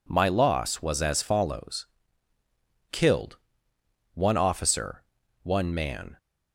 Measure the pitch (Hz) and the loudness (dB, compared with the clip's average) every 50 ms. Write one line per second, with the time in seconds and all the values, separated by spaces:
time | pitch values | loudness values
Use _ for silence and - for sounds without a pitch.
0 | _ - 87 90 95 95 90 110 135 139 80 64 57 - - - - 78 76 71 | _ -2 2 2 2 4 4 4 4 4 4 0 -2 -4 -6 -4 -4 -4 -2 0
1 | 80 76 73 - - - 107 107 98 76 64 53 - - - - - _ _ _ | 0 0 -2 -2 -2 0 0 0 0 -2 -4 -8 -10 -12 -12 -12 -12 _ _ _
2 | _ _ _ _ _ _ _ _ _ _ _ _ _ _ _ _ _ _ - - | _ _ _ _ _ _ _ _ _ _ _ _ _ _ _ _ _ _ -2 2
3 | 165 156 98 64 52 - - _ _ _ _ _ _ _ _ _ _ _ _ _ | 4 4 4 2 -2 -10 -16 _ _ _ _ _ _ _ _ _ _ _ _ _
4 | _ _ _ 82 90 104 110 82 92 92 85 - - - - - 55 50 - - | _ _ _ 0 0 2 2 4 2 2 0 0 -2 -2 -2 -2 -4 -8 -10 -16
5 | _ _ _ _ _ _ _ _ _ 87 92 98 92 87 85 85 78 71 62 - | _ _ _ _ _ _ _ _ _ -2 0 0 0 0 -2 -2 -4 -4 -6 -8
6 | 50 50 - _ _ _ _ _ _ _ | -12 -16 -18 _ _ _ _ _ _ _